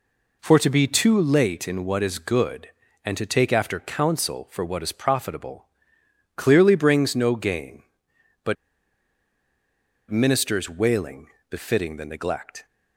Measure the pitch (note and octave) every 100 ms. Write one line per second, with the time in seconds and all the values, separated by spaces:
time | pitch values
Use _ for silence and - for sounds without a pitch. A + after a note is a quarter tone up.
0 | _ _ _ _ - D#3 D3 C#3 C#3 -
1 | A3+ G#3+ D3+ D3 A2+ E2+ - F#2 F#2 G2
2 | G2 F2 - B2 F2+ - - _ _ _
3 | - G2 G#2 B2+ B2+ A#2 - F#2 - -
4 | D3+ D#3+ - B1+ - - E2+ F2+ D#2+ -
5 | - C3+ - D#2 - - _ _ _ _
6 | _ _ _ - C3 D3+ G3 F#3+ D3 D3
7 | C#3 B2+ A#2+ A2+ G#2 E2+ C2+ C2+ _ _
8 | _ _ _ _ - G#2 _ _ _ _
9 | _ _ _ _ _ _ _ _ _ _
10 | _ G#2+ C3 C3 - G2+ F2+ E2 A2+ A2+
11 | D2+ C2+ - _ _ F2+ - A2 E2+ D#2
12 | D2+ D2+ F2 D#2 - - _ _ _